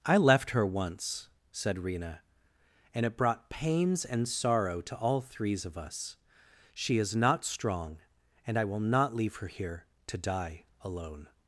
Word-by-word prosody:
"I 190 - +8
left 135 -7 +8
her 115 -5 +4
once," 95 -3 -3 0.2
said 100 -3 -2
Rena, 85 -3 -6 0.7
"and 115 0 +1
it 115 -1 -2
brought 115 -2 +1
pains 170 +3 +1
and 120 -1 -1
sorrow 115 -7 +2
to - - -9
all 130 +4 +1
threes 105 -7 -3
of 85 -3 -10
us. - - -7 0.6
She - - +1
is 110 0 +1
not 125 +7 +5
strong, 85 -8 -3 0.5
and 115 - -1
I 110 - +3
will 100 +1 -3
not 125 +4 +3
leave 110 -2 -1
her 100 - -8
here 85 -1 -8 0.2
to - - -5
die 90 -3 -4 0.2
alone. 80 -5 -9
110 Hz, 160 wpm, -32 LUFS, 90-120 Hz, 0.7 s, I